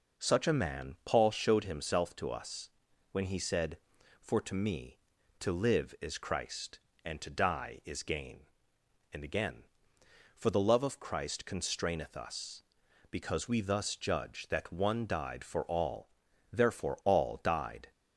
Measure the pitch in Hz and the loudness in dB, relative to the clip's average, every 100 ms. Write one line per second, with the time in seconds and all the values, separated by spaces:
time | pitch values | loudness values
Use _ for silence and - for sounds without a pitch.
0 | _ _ - 131 - 147 85 69 67 - | _ _ 2 4 4 2 0 -2 -8 -12
1 | - 120 107 - - 107 92 73 - 90 | 4 6 6 4 4 4 4 -6 0 0
2 | 87 - 69 58 - - - _ _ _ | 0 -4 -6 -6 -8 -12 -14 _ _ _
3 | _ 95 92 95 - 87 80 - _ _ | _ -4 -2 -2 0 0 0 -4 _ _
4 | - - - 113 - 95 104 78 64 - | -20 -20 0 0 0 -2 0 -2 -8 -18
5 | _ _ _ _ - 87 117 95 73 - | _ _ _ _ -2 2 4 4 2 -8
6 | 80 - - 73 62 - - - _ _ | -8 -8 -2 -4 -2 -10 -12 -14 _ _
7 | 82 76 80 73 95 78 60 - - 71 | -8 -8 -8 2 2 2 -6 -12 -10 -10
8 | - 76 65 65 - _ _ _ _ _ | -4 -4 -4 -14 -20 _ _ _ _ _
9 | _ 78 73 98 101 57 - _ _ _ | _ -10 -4 -2 -2 -6 -20 _ _ _
10 | - - - _ 117 98 101 120 139 - | -20 -20 -20 _ 2 4 6 4 4 -6
11 | - 80 73 - - 92 - - 87 82 | -6 -4 -4 -8 -6 -6 -4 -2 -2 -2
12 | 73 - 58 - - - _ _ _ _ | -6 -10 -10 -10 -10 -14 _ _ _ _
13 | _ 90 - 82 - 120 98 101 - - | _ -8 -2 -2 0 0 2 0 0 -4
14 | - 82 55 - - 80 - 85 101 117 | 0 0 -2 -12 -2 -4 -2 0 2 2
15 | 110 85 67 64 - 82 - 85 78 55 | -2 -2 -2 -8 -4 -4 0 0 0 -2
16 | - _ _ _ _ 101 120 - 73 - | -14 _ _ _ _ 2 2 2 -4 0
17 | 98 90 64 57 - 82 58 58 - _ | 6 6 4 -2 0 0 -2 -10 -18 _
18 | _ | _